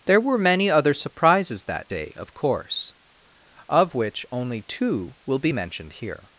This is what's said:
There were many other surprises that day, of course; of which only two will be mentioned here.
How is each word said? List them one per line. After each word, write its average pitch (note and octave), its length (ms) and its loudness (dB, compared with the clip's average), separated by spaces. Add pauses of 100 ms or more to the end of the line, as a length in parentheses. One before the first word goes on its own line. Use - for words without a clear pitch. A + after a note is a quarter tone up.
There G3+ 160 6
were C4 160 0
many F#3+ 320 4
other D3 260 4
surprises E3 680 2
that - 260 -6
day, D#2 280 -6
of - 180 -14
course; - 600 -4 (720)
of E3 280 2
which A2 360 -4
only B2 300 -6
two C3 540 -4 (100)
will C3 140 -2
be D#3 140 0
mentioned F2 420 -6
here. - 360 -12 (100)